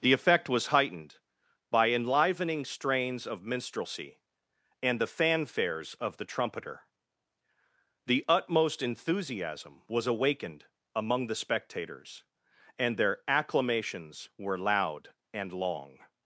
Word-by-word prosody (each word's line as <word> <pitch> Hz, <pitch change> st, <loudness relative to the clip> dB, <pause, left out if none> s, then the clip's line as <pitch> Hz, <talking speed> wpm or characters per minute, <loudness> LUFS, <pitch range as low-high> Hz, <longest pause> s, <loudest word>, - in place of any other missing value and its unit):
The 130 Hz, -, +7 dB
effect 175 Hz, +4 st, +5 dB
was 120 Hz, -2 st, +2 dB
heightened 90 Hz, -, +2 dB, 0.5 s
by 115 Hz, 0 st, +6 dB
enlivening 150 Hz, +6 st, +2 dB
strains 130 Hz, -2 st, -1 dB
of 95 Hz, -, -7 dB
minstrelsy, 125 Hz, +3 st, -6 dB, 0.6 s
and 125 Hz, -2 st, +2 dB
the -, -, +1 dB
fanfares 160 Hz, -, 0 dB
of -, -, -5 dB
the -, -, -7 dB
trumpeter. -, -, -5 dB, 1.3 s
The 125 Hz, +2 st, +3 dB
utmost 160 Hz, -3 st, +3 dB
enthusiasm 120 Hz, -, -4 dB
was 115 Hz, +2 st, -1 dB
awakened 120 Hz, -, 0 dB, 0.3 s
among 125 Hz, +3 st, 0 dB
the 110 Hz, -, -3 dB
spectators, -, -, -5 dB, 0.5 s
and 120 Hz, -3 st, +1 dB
their -, -, +2 dB
acclamations 120 Hz, -, 0 dB
were 100 Hz, -1 st, -3 dB
loud 95 Hz, -5 st, 0 dB, 0.2 s
and 100 Hz, -4 st, -6 dB
long. 80 Hz, -8 st, -5 dB
125 Hz, 110 wpm, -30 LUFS, 100-140 Hz, 1.3 s, The